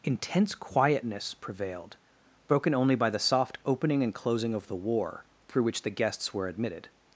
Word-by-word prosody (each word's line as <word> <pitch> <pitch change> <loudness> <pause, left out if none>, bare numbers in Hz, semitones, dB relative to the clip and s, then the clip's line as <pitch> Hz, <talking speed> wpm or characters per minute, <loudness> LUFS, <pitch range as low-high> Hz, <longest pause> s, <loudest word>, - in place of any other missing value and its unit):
Intense 180 - +1
quietness 130 -6 +1
prevailed, 95 -3 -9 0.5
broken 145 +2 +4
only 130 0 +4
by 115 -2 +3
the 105 -1 -2
soft 130 +1 +3
opening 140 +1 +2
and 115 -5 0
closing 115 -1 -1
of 100 -2 -5
the - - -6
war 110 +5 -3 0.2
through 130 - +1
which 115 -1 -1
the - - -1
guests 105 +1 -2
were 95 -3 -3
admitted. 90 - -6
115 Hz, 170 wpm, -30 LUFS, 105-135 Hz, 0.5 s, broken